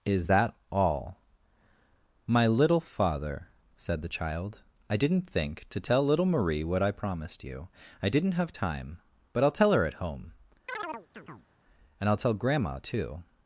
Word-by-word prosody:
"Is 95 -4 +1
that - - +4 0.2
all?" 90 -8 0 1.1
"My 115 0 +5
little 150 +9 +5
father," 75 - -3 0.3
said 85 -3 -4
the 85 - -7
child, 85 +6 -5 0.3
"I 105 - 0
didn't 180 +9 +2
think 75 - -4
to - - -5
tell 130 +4 +3
little 155 +5 +4
Marie 85 - +1
what 90 +4 -1
I 100 +1 +2
promised 90 -6 -6
you. 65 +1 -12 0.3
I 100 - 0
didn't 170 - +2
have 175 -2 -1
time, 75 -2 -6 0.3
but - - -1
I'll 145 +1 +5
tell 210 -1 +6
her - - +5
at - - -7
home, - - -8 1.6
and 105 +1 +1
I'll 105 - +3
tell 120 -3 +1
grandma, 115 - 0
too." 80 +4 -5
100 Hz, 155 wpm, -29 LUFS, -, 1.6 s, tell